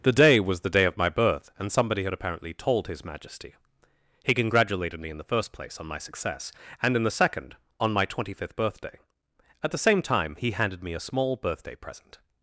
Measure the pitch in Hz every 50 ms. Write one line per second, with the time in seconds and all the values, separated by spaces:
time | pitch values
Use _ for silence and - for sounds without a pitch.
0 | - 131 120 117 151 156 135 110 95 95 92 87 - 95 85 98 95 90 - -
1 | 90 87 80 - 117 107 78 71 _ - _ - 98 101 - 127 120 110 - 101
2 | 95 95 92 - - 92 85 - - 82 85 - - 139 127 107 - - 85 78
3 | - 85 76 - - - - - - - _ _ _ _ _ _ _ _ _ _
4 | _ _ _ _ _ - 131 123 117 113 113 117 113 101 104 90 87 82 78 80
5 | 82 80 78 78 78 - 120 113 101 - - - 69 - - - 80 80 76 76
6 | - - - - - 104 78 - - - - - - - - - - 123 127 120
7 | 113 110 - - 180 165 - - 67 62 - _ _ _ _ _ 113 110 107 101
8 | 98 - - - 113 - 98 - - - - - 110 107 - - - - - _
9 | _ _ _ _ _ _ _ _ _ _ _ _ - 156 - 147 - 220 208 190
10 | - - 131 104 82 76 76 - 120 120 101 - 110 98 92 90 92 87 82 85
11 | - - - 131 131 131 131 113 - 90 80 - - - 62 _ - - - -
12 | _ _ - _ _ _ _ _